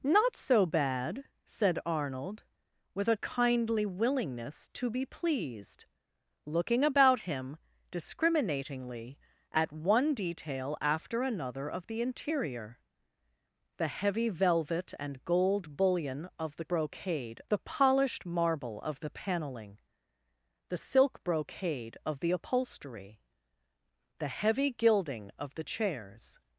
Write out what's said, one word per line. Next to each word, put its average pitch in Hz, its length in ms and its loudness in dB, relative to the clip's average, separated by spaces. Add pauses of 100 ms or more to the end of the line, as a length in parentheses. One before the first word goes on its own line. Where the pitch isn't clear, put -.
"Not 415 320 6
so 220 300 6
bad," 151 600 0 (200)
said 180 400 2
Arnold, 151 580 -2 (520)
with 196 120 0
a 226 140 2
kindly 233 640 2
willingness 180 840 -2
to - 200 -2
be 254 160 -2
pleased, 156 800 -4 (580)
looking 175 400 0
about 269 380 6
him 135 380 -4 (320)
discriminatingly 139 1300 -2 (320)
at 160 200 0
one 214 440 2
detail 151 680 -4
after 160 400 -2
another 143 480 -4
of 175 160 -6
the 220 160 -4
interior, 165 760 -4 (1000)
the 160 120 0
heavy 202 380 0
velvet 170 720 2
and 143 260 -6
gold 180 540 2
bullion 170 520 2 (100)
of 156 160 -4
the 165 140 -6
brocade, 151 800 -2
the 208 100 2
polished 269 680 2
marble 165 560 0
of 151 180 -6
the 156 100 -6
paneling, 127 680 -6 (880)
the 180 80 -2
silk - 480 2
brocade 156 800 -4
of 151 160 -4
the 170 100 2
upholstery, 127 920 -4 (960)
the 143 100 -2
heavy 226 420 2
gilding 156 680 2
of 139 160 -6
the 156 100 -6
chairs... 117 760 -6 (180)